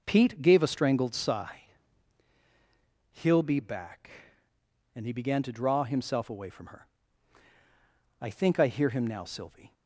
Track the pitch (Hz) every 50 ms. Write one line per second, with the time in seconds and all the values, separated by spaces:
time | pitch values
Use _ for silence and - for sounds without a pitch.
0 | _ - - 208 240 247 - 160 131 170 185 180 156 131 - - 156 135 135 123
1 | 127 123 - - - - 117 104 98 - - - - _ _ _ _ _ _ _
2 | _ _ _ _ _ _ _ _ _ _ _ _ _ _ _ _ _ _ _ _
3 | _ _ _ - - 160 170 165 160 143 143 139 117 - 110 95 87 85 - _
4 | - - - - - - _ _ _ _ _ _ _ _ _ _ _ _ _ 123
5 | 107 120 117 123 120 139 139 139 131 131 117 113 123 131 135 143 139 113 139 131
6 | - - 135 120 113 - 113 98 98 90 - - 85 - - - - _ _ _
7 | _ _ _ _ _ _ _ - _ _ _ _ _ _ _ _ _ _ _ _
8 | _ _ _ _ 131 110 - - 190 190 170 - 151 127 110 131 147 131 110 135
9 | 120 113 110 101 87 - - - 92 87 _ - - - _ _ _